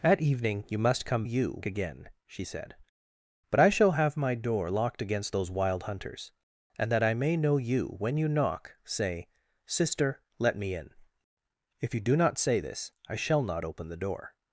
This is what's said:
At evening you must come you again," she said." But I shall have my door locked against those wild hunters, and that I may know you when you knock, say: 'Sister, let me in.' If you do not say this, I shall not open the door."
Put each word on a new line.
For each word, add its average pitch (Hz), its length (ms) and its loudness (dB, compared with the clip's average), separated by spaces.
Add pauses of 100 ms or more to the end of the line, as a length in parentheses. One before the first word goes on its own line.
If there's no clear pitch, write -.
At 175 160 6
evening 117 480 0
you 107 120 -2
must 120 260 2
come 113 180 0
you 113 440 -2
again," 90 440 -6 (180)
she - 160 -10
said." - 320 -10 (760)
But 117 100 6
I 180 80 8
shall 202 240 6
have 151 240 2
my 131 180 0
door 110 340 -2
locked 110 320 -2
against 104 300 -2
those 95 180 0
wild 92 340 0
hunters, - 500 -10 (440)
and 110 140 -2
that 113 120 4
I 110 100 4
may 143 240 0
know 147 200 2
you 120 420 0
when 120 180 -2
you 156 100 2
knock, 143 560 -2
say: 90 440 -4 (380)
'Sister, - 560 0 (160)
let 117 200 2
me 98 180 -4
in.' 78 160 -10 (880)
If - 160 -4
you 113 60 -2
do 120 160 4
not 165 200 2
say 120 220 2
this, - 320 -8 (160)
I - 80 -6
shall 147 280 2
not 85 200 -2
open 80 240 -8
the 85 100 -8
door." 95 380 -6 (180)